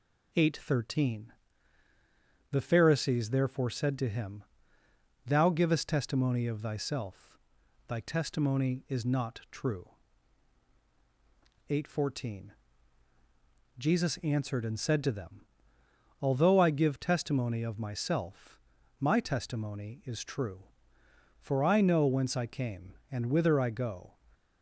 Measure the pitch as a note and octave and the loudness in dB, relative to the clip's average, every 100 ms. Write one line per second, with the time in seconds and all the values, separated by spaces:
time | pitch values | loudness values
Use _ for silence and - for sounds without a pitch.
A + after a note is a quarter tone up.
0 | _ _ _ - D#3 - - B2+ A2 D3+ | _ _ _ 2 2 0 -2 -2 0 0
1 | C#3 A2 A2 _ _ _ _ _ _ _ | 0 -2 -12 _ _ _ _ _ _ _
2 | _ _ _ _ _ C#3 - F3 E3 C#3 | _ _ _ _ _ -4 2 6 6 6
3 | - A#2+ A2 C3+ C3+ - B2 - D3 C3+ | 2 -2 0 0 0 -2 -4 -2 -4 -2
4 | B2+ G#2+ G2 G2+ - _ _ _ _ _ | -4 -4 -6 -10 -18 _ _ _ _ _
5 | _ _ A#2+ D3 E3+ D#3+ E3+ D#3+ - D3 | _ _ 0 4 4 4 2 2 2 -2
6 | - C3+ B2+ B2 A#2+ A2 A2 G#2+ - C#3+ | 0 0 2 0 -2 -4 -6 -6 -4 -6
7 | G2+ - - _ _ _ _ _ - A#2 | -6 -12 -20 _ _ _ _ _ -8 -8
8 | - E3 D#3 - C#3+ C3+ C3 B2+ - C3 | -4 -6 -4 -2 0 0 0 -4 -6 -4
9 | A#2 C3 A2+ - - - C3+ F#2+ - _ | 0 -2 -2 -10 -20 -6 -6 -6 -12 _
10 | _ _ _ _ _ _ _ _ _ _ | _ _ _ _ _ _ _ _ _ _
11 | _ _ _ _ _ _ _ D3 D3 - | _ _ _ _ _ _ _ -4 -2 -4
12 | C#3+ - A#2+ G2+ G2 - _ _ _ _ | -4 -4 -10 -10 -16 -20 _ _ _ _
13 | _ _ _ _ _ _ _ - C3+ F3 | _ _ _ _ _ _ _ -4 0 2
14 | E3+ - D#3+ C#3+ - B2 A2+ A2 - D3+ | 0 -2 0 0 0 -4 -4 -4 0 2
15 | C#3 G2+ E2+ - _ _ _ _ _ _ | 0 -4 -10 -18 _ _ _ _ _ _
16 | _ _ C3+ C3 E3+ F#3+ E3+ C#3+ D#3 C3+ | _ _ -2 4 6 6 6 4 0 0
17 | - F3 - C#3 A#2+ A#2 A2+ G#2+ G#2+ G#2+ | -2 -2 2 0 0 -2 -4 -4 -6 -6
18 | - D#3 F2 - - - _ _ _ _ | -4 -4 -4 -14 -20 -20 _ _ _ _
19 | C#3+ A3 - B2+ - A2+ G#2+ G#2 G#2 A#2 | 0 0 0 -6 -4 -6 -6 -8 -10 -12
20 | - A2+ - - A#2 F#2 G2 _ _ _ | -10 -10 -8 -6 -6 -6 -18 _ _ _
21 | _ _ _ _ - C3+ D3+ G#3+ F#3+ E3+ | _ _ _ _ -4 0 4 4 4 4
22 | C#3+ C3 B2+ C3 A#2 - B2 F#2 F2+ - | 4 2 0 -2 -6 -6 -6 -6 -14 -20
23 | _ B2+ A#2+ D#3 E3 D3 B2 A2 A#2+ F2+ | _ -6 0 2 4 2 0 -2 -6 -6
24 | F#2+ _ _ _ _ _ | -16 _ _ _ _ _